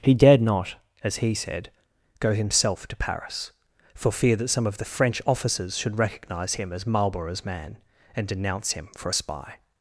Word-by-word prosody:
He 135 0 +7
dared 140 +1 +10
not, 100 -4 0 0.3
as 105 -1 -1
he 115 -2 0
said, 105 - -5 0.5
go 110 -1 +2
himself 105 -1 +2
to - - -10
Paris, - - -5 0.4
for - - 0
fear 120 -3 +3
that 120 +3 -4
some 120 -1 +2
of 105 -1 -3
the 110 - -6
French 125 -2 +1
officers 120 -8 0
should 115 -3 -3
recognize 90 -5 -2
him 90 -3 -6
as 90 +2 -8
Marlborough's 100 -5 -2
man 90 -5 -9 0.4
and 110 -3 -3
denounce 95 +1 -2
him - - -12
for - - -7
a - - -2
spy. - - -3
105 Hz, 185 wpm, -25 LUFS, 95-115 Hz, 0.5 s, dared